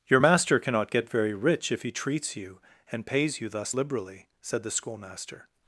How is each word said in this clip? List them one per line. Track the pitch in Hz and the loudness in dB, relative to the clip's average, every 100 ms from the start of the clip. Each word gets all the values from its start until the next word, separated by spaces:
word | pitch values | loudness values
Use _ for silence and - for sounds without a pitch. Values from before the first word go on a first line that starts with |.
| _ | _
"Your | 131 | 6
master | 147 175 - 135 | 8 6 6 2
cannot | - 113 104 | 4 0 2
get | 120 113 | 0 0
very | 117 107 | 0 0
rich | 101 131 165 - | 0 0 0 -2
if | 117 | -4
he | 123 | -4
treats | - - 151 - - | -6 -4 -4 -6 -10
you | 95 92 _ _ _ | -14 -16 _ _ _
and | 117 107 | -10 -2
pays | 135 151 - | 0 0 -4
you | 110 | -6
thus | 107 104 | -6 -4
liberally," | 123 143 123 95 92 _ _ | -4 -2 -4 -6 -14 _ _
said | - 117 | -6 -4
the | 110 | -4
Schoolmaster. | - - 107 98 92 - - - _ | -6 -6 -12 -14 -14 -14 -16 -20 _